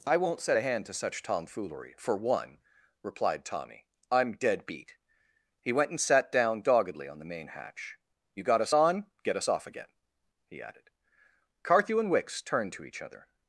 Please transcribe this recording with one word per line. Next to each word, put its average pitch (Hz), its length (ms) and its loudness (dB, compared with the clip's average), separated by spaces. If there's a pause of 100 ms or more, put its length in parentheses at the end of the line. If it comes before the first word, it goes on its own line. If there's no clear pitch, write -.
"I 151 120 4
won't 175 220 0
set 143 180 0
a 113 60 4
hand 120 240 -2
to 98 80 -14
such - 300 -6
tomfoolery 82 720 -6
for 107 200 -2
one," 95 420 -2 (440)
replied 95 420 -2
Tommy. 62 420 -10 (240)
"I'm 123 220 4
dead 101 340 0
beat." 76 300 -12 (640)
He 123 120 -4
went 143 180 0
and 156 80 -8
sat - 320 4
down 113 300 2
doggedly 95 480 2
on 73 100 -14
the 76 60 -16
main 82 240 -10
hatch. - 480 -14 (380)
"You 95 80 -10
got 113 180 4
us 110 140 2
on; 170 340 4 (160)
get 98 140 0
us - 120 -2
off 90 180 0
again," - 200 -14 (640)
he 69 120 -14
added. - 300 -16 (720)
Carthew 202 360 4
and 214 120 0
Wicks - 300 0
turned 107 320 -2
to 78 120 -14
each - 160 -14
other. - 260 -16 (220)